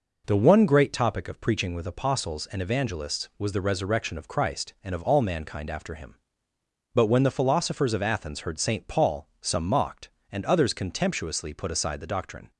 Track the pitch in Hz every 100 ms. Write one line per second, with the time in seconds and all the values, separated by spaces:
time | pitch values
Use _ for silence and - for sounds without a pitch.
0 | _ _ - 101 123 208 202 143 139 -
1 | 117 98 - - - 110 92 87 85 -
2 | 131 131 87 78 - 98 90 127 123 82
3 | 73 - - _ 101 98 95 92 95 113
4 | - 80 - - 110 69 - _ 98 90
5 | 82 143 104 82 76 80 76 78 - 78
6 | 65 _ _ _ _ _ _ _ _ -
7 | 107 123 135 - 131 160 - 151 135 107
8 | 101 110 - 76 - 80 - 110 - -
9 | 135 73 - _ - 92 85 135 78 -
10 | - _ _ 101 113 175 123 - 92 -
11 | 190 - 82 - 78 76 92 78 82 73
12 | 85 98 - - -